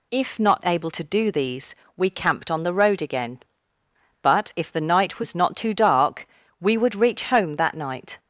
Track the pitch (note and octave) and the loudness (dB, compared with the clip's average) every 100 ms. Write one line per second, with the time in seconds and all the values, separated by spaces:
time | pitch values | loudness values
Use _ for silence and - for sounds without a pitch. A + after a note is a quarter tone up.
0 | _ B3+ C4 - G#3 - F3+ F3 E3 - | _ -4 -4 0 2 2 0 -2 -2 -8
1 | D3+ G#3 A3 D3+ C3 B2+ - - _ - | -4 0 0 0 -4 -6 -10 -14 _ -4
2 | F#3 - F3+ D3 - D#3+ F3 F3+ G#3 G3 | -4 0 0 0 -2 -2 -2 2 2 2
3 | D3+ C3 A#2+ B2+ _ _ _ _ _ _ | -2 -4 -6 -10 _ _ _ _ _ _
4 | _ _ C#3 F3 G#3+ - E3 E3 D#3 F3 | _ _ 2 2 0 -6 -4 -4 2 2
5 | F#3 - A#3 F3 F3+ - A3+ G3+ G#3+ C3 | 2 -4 -6 0 -2 0 -4 2 4 6
6 | C#3+ - - _ _ _ F#3 A3+ A#3+ G3+ | 2 0 -20 _ _ _ 0 2 0 2
7 | A#3+ - - B3 F3 D3 D#3+ D#3+ C#3 B2+ | 0 0 0 2 2 -2 -2 -2 -8 -8
8 | - - | -12 -16